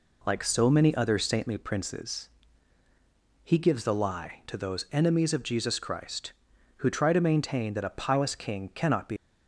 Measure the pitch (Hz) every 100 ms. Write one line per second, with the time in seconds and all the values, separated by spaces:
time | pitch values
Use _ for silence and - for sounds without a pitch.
0 | _ _ - 101 - - 120 147 156 139
1 | 113 104 - 113 - 104 - 101 - -
2 | - - - _ _ _ _ _ _ _
3 | _ _ _ _ - 165 170 131 113 104
4 | 101 90 76 - - 101 98 92 - 143
5 | 165 165 160 147 - 120 120 107 - 87
6 | 87 - - _ _ _ _ _ 131 -
7 | 151 175 170 156 143 131 110 104 98 -
8 | - 135 139 - - 98 95 - 165 110
9 | - 107 _ _